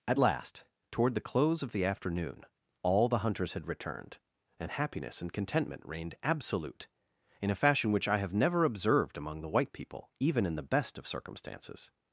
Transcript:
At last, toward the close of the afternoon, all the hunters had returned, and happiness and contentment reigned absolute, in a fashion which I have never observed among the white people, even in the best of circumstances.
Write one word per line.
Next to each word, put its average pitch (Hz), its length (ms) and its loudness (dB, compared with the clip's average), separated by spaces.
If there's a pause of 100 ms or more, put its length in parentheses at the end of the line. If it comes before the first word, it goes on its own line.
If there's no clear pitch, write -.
At 131 120 2
last, 101 460 2 (280)
toward 120 240 2
the 107 60 2
close 156 400 2
of 127 100 -6
the 95 140 0
afternoon, 87 600 -2 (380)
all 101 260 6
the 117 100 2
hunters 98 340 0
had 80 140 -6
returned, 76 500 -8 (420)
and - 120 -6
happiness 80 500 -6
and 85 100 -6
contentment 101 540 -2
reigned 82 380 -8
absolute, 117 640 -4 (540)
in 101 100 2
a 98 40 2
fashion 139 360 2
which 101 160 2
I 104 100 2
have 98 160 -2
never 165 300 2
observed 110 540 2
among 76 240 -6
the 78 80 -8
white 120 240 0
people, - 460 -12
even 135 260 2
in 82 100 2
the 76 80 -4
best 127 340 -2
of 71 100 -10
circumstances. - 840 -10 (220)